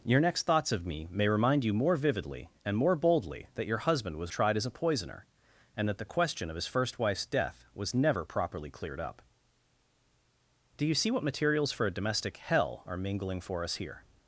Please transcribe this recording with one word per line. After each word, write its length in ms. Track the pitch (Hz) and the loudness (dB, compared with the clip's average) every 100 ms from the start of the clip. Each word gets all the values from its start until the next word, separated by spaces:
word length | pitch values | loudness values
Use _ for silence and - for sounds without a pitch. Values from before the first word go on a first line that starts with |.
Your 160 | - 131 | 4 4
next 240 | 170 - | 4 0
thoughts 280 | - 160 - | 2 2 2
of 140 | 107 | -2
me 220 | 87 78 82 | -2 -6 -4
may 160 | 92 104 | 2 4
remind 360 | 107 120 147 | 4 4 4
you 120 | 113 | 2
more 200 | 104 147 | 2 2
vividly 540 | 165 147 107 71 65 62 _ | 2 0 0 -6 -10 -12 _
and 100 | 104 | -2
more 200 | 104 156 | 2 2
boldly 520 | 165 165 170 87 - - | 4 4 4 0 -10 -10
that 140 | - 98 | -6 -2
your 120 | 113 | 0
husband 360 | - 156 101 | 2 0 -2
was 180 | 78 87 | -4 -6
tried 280 | - 107 107 | 2 2 2
as 120 | 117 | -2
a 100 | - | -2
poisoner, 480 | 165 139 76 - - _ _ _ _ - | 0 0 -4 -12 -18 _ _ _ _ -2
and 120 | 104 | -2
that 100 | 104 | -2
the 80 | 110 | -4
question 420 | - 170 - 82 | 0 0 -2 -6
of 80 | 80 | -4
his 120 | - | -2
first 320 | 127 123 - | -2 -2 0
wife's 260 | 110 95 - | 0 0 -2
death 400 | 135 71 - - | -2 -2 -6 -16
was 200 | - 101 | -6 -2
never 300 | 120 151 101 | 2 2 2
properly 460 | 78 107 87 85 73 | -2 -2 -2 -4 -10
cleared 300 | - 85 71 | -8 -8 -6
up. 200 | 78 - _ _ _ _ _ _ _ _ _ _ _ _ _ _ _ - | -8 -10 _ _ _ _ _ _ _ _ _ _ _ _ _ _ _ -2
Do 80 | 151 | 0
you 80 | |
see 160 | 151 220 | 2 2
what 140 | 254 | 0
materials 480 | 147 - 151 151 143 | -2 0 2 2 0
for 160 | - 107 | 0 0
a 60 | |
domestic 440 | 92 104 107 101 - | 0 -2 -2 -4 -8
hell 460 | - 165 76 - - | 0 2 2 -4 -8
are 120 | 90 | -4
mingling 420 | 98 98 95 92 | -2 -2 -2 -4
for 240 | - 90 | -4 -4
us 120 | 85 - | -4 -4
here? 280 | 82 65 - _ | -8 -10 -20 _